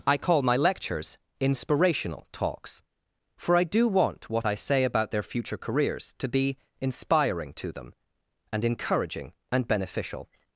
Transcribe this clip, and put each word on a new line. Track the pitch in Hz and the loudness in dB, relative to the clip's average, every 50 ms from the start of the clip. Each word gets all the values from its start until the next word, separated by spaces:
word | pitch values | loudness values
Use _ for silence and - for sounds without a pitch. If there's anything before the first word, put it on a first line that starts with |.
| - | 2
I | 139 143 | 0 0
call | 143 - - 170 147 | 0 2 2 4 4
my | 131 127 123 | 4 4 2
lectures | 131 147 180 185 - - - 90 78 78 - - _ _ _ _ _ | 4 2 2 0 -2 -6 -4 -4 -4 -4 -6 -8 _ _ _ _ _
"inspirational | 135 135 139 131 - - 151 143 175 185 160 - - 90 78 - - _ | 0 0 0 0 2 0 2 4 4 2 2 0 -4 -6 -6 -8 -12 _
talks," | - - 101 82 - - - - - - _ _ _ _ _ _ _ _ _ _ _ | -6 -2 -2 -2 -2 -4 -10 -10 -10 -10 _ _ _ _ _ _ _ _ _ _ _
for | _ - - 175 | _ 0 2 4
I | 175 180 | 4 4
do | 165 - 220 240 | 4 2 2 2
want | 233 190 190 156 104 78 - - - | 4 4 4 2 2 0 -6 -6 -2
what | 110 113 - | -2 0 2
I | 107 104 | 0 -2
say | - - - 143 135 131 | 0 0 0 2 2 2
about | 123 - 110 110 - | 2 2 0 0 2
their | - 107 | 0 -2
future | 101 - - 120 113 - - | -2 -2 -4 -4 -4 -4 -8
careers | - - - 113 143 147 104 76 64 - - - _ | -6 -4 -2 0 0 0 0 0 -2 -6 -8 -6 _
to | - 123 | -6 0
be | 117 135 135 139 135 _ _ _ _ _ | 0 2 0 0 -2 _ _ _ _ _
inspiring | 135 135 127 - - _ 170 156 147 120 95 85 76 71 - | -4 -4 -2 -4 0 _ 2 4 4 2 0 -2 -4 -6 -8
to | - - 87 | -8 -8 -8
them, | 78 - 62 62 - _ _ _ _ _ _ _ _ _ _ _ | -8 -8 -12 -14 -18 _ _ _ _ _ _ _ _ _ _ _
and | - 107 110 | -4 0 0
encouraging | 117 120 - - - 190 - 95 80 - 80 69 65 _ _ _ _ | 0 0 -2 -2 0 0 0 0 -2 -6 -8 -10 -10 _ _ _ _
and | 123 131 123 | -2 -2 0
beneficial. | - 110 98 95 - - - 92 - - 67 71 _ _ _ _ _ _ | 0 0 -2 -2 -4 -4 -6 -6 -6 -10 -10 -12 _ _ _ _ _ _